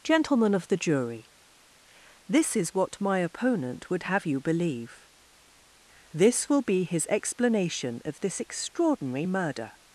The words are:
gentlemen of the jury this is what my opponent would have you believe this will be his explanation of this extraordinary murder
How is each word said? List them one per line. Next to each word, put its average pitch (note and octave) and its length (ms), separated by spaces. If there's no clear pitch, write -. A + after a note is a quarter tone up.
gentlemen C4 520
of F3+ 120
the F#3+ 100
jury B2 500
this D4 260
is F#3 180
what - 280
my G3 180
opponent F3 720
would F3+ 140
have F#3+ 200
you C#3 140
believe D#3+ 720
this G3 360
will C#4+ 140
be F#3 220
his F3 240
explanation F#3+ 960
of - 160
this G3 200
extraordinary E3 840
murder F3 540